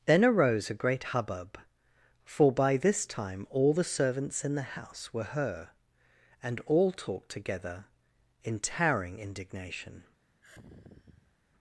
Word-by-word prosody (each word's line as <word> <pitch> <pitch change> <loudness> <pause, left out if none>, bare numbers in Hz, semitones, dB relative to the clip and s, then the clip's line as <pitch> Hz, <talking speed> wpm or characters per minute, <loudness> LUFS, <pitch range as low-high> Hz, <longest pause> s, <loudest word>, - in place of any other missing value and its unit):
Then 165 +8 +8
arose 135 - +5
a 110 -2 -7
great 125 0 -1
hubbub; 100 -6 -4 0.7
for 145 -3 +5
by 135 +1 +3
this 200 +9 +3
time 100 -3 -8
all 135 +3 +4
the 180 +3 +1
servants 135 -3 -1
in 145 0 -2
the 140 -4 -5
house - - -12
were - - -6
her, - - -4 0.7
and 120 -2 -5
all 180 +5 +4
talked 95 - -9
together, 95 -2 -8 0.6
in 110 -2 -5
towering 110 - 0
indignation. 95 -4 -11
125 Hz, 125 wpm, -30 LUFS, 100-145 Hz, 0.7 s, Then